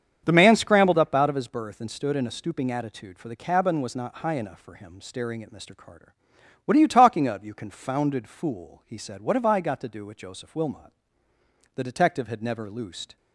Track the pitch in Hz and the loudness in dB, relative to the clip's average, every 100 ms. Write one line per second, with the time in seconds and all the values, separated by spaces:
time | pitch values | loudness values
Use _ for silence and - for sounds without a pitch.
0 | _ _ - 170 202 220 - 202 196 165 | _ _ 4 8 8 6 4 6 6 4
1 | 151 135 143 139 117 123 107 - 110 - | 2 2 0 -2 -8 -10 -10 -10 -12 -6
2 | 143 143 120 - 170 156 127 120 113 - | -4 -2 -4 -6 -8 -4 -4 -4 -8 -14
3 | 101 90 113 117 - 180 185 160 123 131 | -18 -16 -16 -12 0 0 2 -2 -4 -6
4 | 123 - 160 151 101 87 - 85 92 92 | -10 -8 -6 -4 -6 -12 -20 -20 -20 -18
5 | - 127 120 113 107 101 - 95 - 87 | -14 -8 -8 -8 -14 -18 -20 -20 -20 -20
6 | _ _ _ _ _ _ - 254 311 226 | _ _ _ _ _ _ 2 4 6 8
7 | 247 175 135 98 104 - 104 - - 131 | 8 6 -2 -2 -12 -14 -14 -10 -6 -2
8 | 147 135 110 - 160 101 85 - _ 110 | 0 -2 -8 -8 -8 -8 -14 -20 _ -16
9 | - 98 110 240 233 208 165 131 127 107 | -14 -8 -2 0 2 0 -2 -6 -8 -12
10 | 104 110 92 95 - 156 160 95 - _ | -14 -16 -16 -16 -12 -6 -6 -6 -18 _
11 | _ _ _ _ _ _ _ - 127 - | _ _ _ _ _ _ _ -10 -10 0
12 | 175 - 110 113 117 113 107 110 104 - | 0 0 -8 -8 -6 -8 -10 -10 -12 -12
13 | - _ _ | -18 _ _